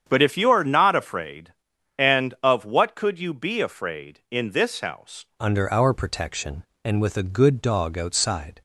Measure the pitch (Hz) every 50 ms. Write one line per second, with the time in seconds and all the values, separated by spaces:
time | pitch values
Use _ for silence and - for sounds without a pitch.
0 | _ _ 139 131 147 135 - 175 208 254 247 208 160 135 139 156 185 202 180 143
1 | - - - 90 80 76 71 78 85 - _ _ _ _ _ _ _ _ _ -
2 | 135 135 139 131 131 127 - _ - 131 127 113 107 104 110 156 214 220 _ -
3 | 220 208 196 165 180 175 156 127 135 185 226 233 156 - - - 98 87 80 76
4 | 71 71 76 _ _ _ 120 123 120 104 92 147 220 247 - - - 87 69 -
5 | _ - - - - _ _ _ 120 104 104 101 98 - - 110 127 135 123 -
6 | - 87 - - 85 73 - - - 73 71 80 - _ _ _ _ 113 104 104
7 | 107 101 - 107 95 92 95 113 135 143 139 117 - 120 110 95 82 82 80 85
8 | 85 87 - - - 117 98 82 73 78 - _